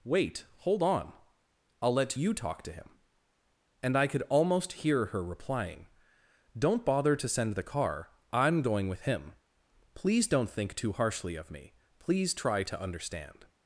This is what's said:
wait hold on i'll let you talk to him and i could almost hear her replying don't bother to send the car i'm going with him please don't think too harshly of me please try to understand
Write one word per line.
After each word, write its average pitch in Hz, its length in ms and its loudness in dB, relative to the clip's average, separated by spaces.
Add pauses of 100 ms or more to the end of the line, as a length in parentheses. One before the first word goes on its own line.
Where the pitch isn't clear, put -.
wait 131 420 0 (120)
hold 190 240 0
on 170 320 0 (680)
i'll 123 120 4
let 131 240 0
you 175 180 0
talk - 300 -6
to 85 80 -10
him - 280 -16 (840)
and 127 140 0
i 139 100 4
could 135 160 -2
almost 175 500 2 (100)
hear 135 240 2
her 95 160 -4
replying 87 680 -6 (680)
don't 190 280 2
bother 139 300 4
to 143 120 -4
send 110 280 0
the 101 80 -2
car 85 480 -4 (200)
i'm 151 300 4
going 104 280 2
with 92 120 -4
him 80 320 -4 (600)
please 220 320 2
don't 127 220 2
think 104 260 -4
too 107 180 -2
harshly 98 420 -2
of 78 140 -10
me 71 240 -16 (240)
please 190 380 0
try 104 280 0
to - 160 -6
understand 87 680 -10 (200)